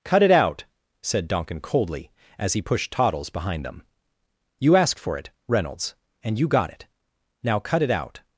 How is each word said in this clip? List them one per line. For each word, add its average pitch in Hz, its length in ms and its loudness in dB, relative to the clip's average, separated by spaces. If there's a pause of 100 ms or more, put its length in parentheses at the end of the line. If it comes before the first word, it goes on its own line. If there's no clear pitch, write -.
"Cut 196 200 4
it 190 80 6
out!" 107 340 4 (360)
said 90 260 -2
Donkin 85 340 -4
coldly, 85 500 -2 (280)
as 98 140 -2
he 107 80 -2
pushed - 320 -4
Toddles 82 380 0
behind 85 360 -6
them. - 180 -12 (760)
"You 151 160 6
asked 185 240 2
for 80 180 -6
it, 69 120 -12 (180)
Reynolds, 92 480 -2 (280)
and 110 160 -4
you 156 80 2
got 120 220 0
it. - 180 -20 (560)
Now 110 160 0
cut 165 220 -2
it 131 100 0
out!" 80 300 -4 (160)